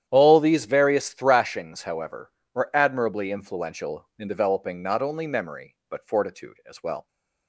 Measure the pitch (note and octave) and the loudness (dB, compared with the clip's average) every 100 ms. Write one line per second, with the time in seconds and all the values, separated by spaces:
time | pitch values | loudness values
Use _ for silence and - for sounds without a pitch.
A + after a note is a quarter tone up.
0 | _ - D3 D#3 D#3 D#3+ G#2+ C#3 C#3+ C#3+ | _ 6 8 8 6 0 0 2 4 2
1 | - - C3 B2+ A#2 G#2+ E2 E2 - E2 | -2 -2 4 4 2 -8 -12 -14 -8 -8
2 | D#2 A#1 - _ _ B2 B2 D3 C#3+ C3 | -8 -12 -18 _ _ -6 -2 0 0 0
3 | A2+ G2+ G2 G2 F#2+ F#2+ E2 - D2+ D2+ | -4 -4 -6 -8 -8 -8 -8 -8 -10 -10
4 | _ _ G#2 G2 G2+ F#2+ F#2+ F2+ F#2 A2 | _ _ -12 -2 0 0 -4 -8 -4 -4
5 | C#3 D#3 D#3+ B2 E2+ C#2 C#2 _ _ D#2 | -4 -8 -6 -6 -8 -14 -18 _ _ -14
6 | _ G#2+ F#2+ - A1+ - A#1 - E2 D2 | _ -2 -2 -8 -20 -20 -20 -12 -10 -10
7 | _ _ _ _ | _ _ _ _